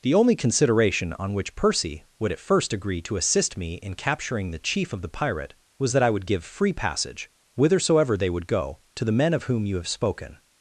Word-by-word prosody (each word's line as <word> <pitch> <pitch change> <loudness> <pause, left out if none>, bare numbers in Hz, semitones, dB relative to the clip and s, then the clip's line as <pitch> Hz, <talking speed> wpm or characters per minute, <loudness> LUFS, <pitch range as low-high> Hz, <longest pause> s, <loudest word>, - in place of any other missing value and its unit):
The 130 - +3
only 230 +3 +7
consideration 110 - +3
on 95 +2 -5
which 100 -1 -5
Percy 85 - +1
would 110 -2 -1
at - - -5
first 195 -10 +2
agree 95 -4 -4
to 110 -4 -5
assist 185 - +3
me 85 -2 -7
in 95 +1 -10
capturing 90 0 -3
the 80 - -9
chief 185 - -2
of 100 - -6
the - - -8
pirate - - -4 0.2
was 135 -3 0
that 135 -2 +5
I 120 - +5
would 100 -3 -4
give 95 -5 -1
free 200 -1 0
passage, - - -4 0.2
whithersoever 155 - +4
they 95 -1 0
would 85 -1 -4
go, - - -2 0.2
to - - -4
the 110 - 0
men 145 +9 +3
of 150 - -1
whom 120 -4 -1
you 100 -2 -2
have 85 -1 -7
spoken. - - -3
110 Hz, 220 wpm, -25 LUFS, 95-150 Hz, 0.2 s, only